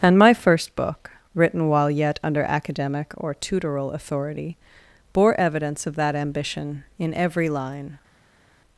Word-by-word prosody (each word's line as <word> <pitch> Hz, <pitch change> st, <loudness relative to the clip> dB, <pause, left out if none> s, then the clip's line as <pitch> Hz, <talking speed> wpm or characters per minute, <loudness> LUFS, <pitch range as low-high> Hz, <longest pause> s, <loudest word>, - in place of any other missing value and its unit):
And 180 Hz, +1 st, +8 dB
my 220 Hz, +4 st, +11 dB
first 180 Hz, -8 st, +2 dB
book, -, -, -5 dB, 0.2 s
written 165 Hz, -1 st, +3 dB
while 145 Hz, -1 st, +3 dB
yet 150 Hz, 0 st, 0 dB
under 150 Hz, -1 st, 0 dB
academic 145 Hz, -1 st, -3 dB
or 150 Hz, -4 st, -6 dB
tutoral 145 Hz, -7 st, -3 dB
authority, 150 Hz, +2 st, -6 dB, 0.6 s
bore 205 Hz, +4 st, +5 dB
evidence 155 Hz, -4 st, -1 dB
of 160 Hz, -3 st, -6 dB
that 150 Hz, -1 st, 0 dB
ambition 145 Hz, 0 st, -5 dB
in 160 Hz, -2 st, -3 dB
every 170 Hz, -1 st, 0 dB
line.' 140 Hz, +1 st, -7 dB
150 Hz, 135 wpm, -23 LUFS, 145-165 Hz, 0.6 s, my